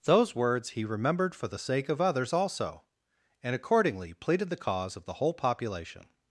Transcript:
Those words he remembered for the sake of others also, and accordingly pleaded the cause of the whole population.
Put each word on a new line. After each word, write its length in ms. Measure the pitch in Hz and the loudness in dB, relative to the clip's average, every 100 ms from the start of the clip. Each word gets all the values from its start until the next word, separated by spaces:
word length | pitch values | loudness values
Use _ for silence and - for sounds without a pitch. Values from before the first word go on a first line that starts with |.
Those 320 | - 190 240 | 6 6 6
words 340 | 117 120 123 117 | 2 2 2 -2
he 160 | - | -6
remembered 500 | 107 107 127 175 185 | -4 0 0 0 -2
for 120 | - 98 | -4 -8
the 120 | 101 | -6
sake 300 | - 135 135 | -2 -2 0
of 120 | 151 | 0
others 320 | 185 135 123 | 2 0 0
also, 500 | 170 196 - 90 80 _ _ _ _ _ _ | 0 -2 -2 -6 -6 _ _ _ _ _ _
and 120 | 123 | -4
accordingly 580 | 127 - 226 185 95 87 | -4 4 4 4 0 -10
pleaded 360 | 85 - 180 190 | -6 0 0 0
the 80 | 170 | -2
cause 380 | - 95 92 | 0 0 -2
of 100 | - | -8
the 80 | - | -10
whole 200 | - 151 | -2 -2
population. 760 | 165 127 120 117 90 82 - 90 _ _ | 2 0 0 -4 -6 -10 -16 -20 _ _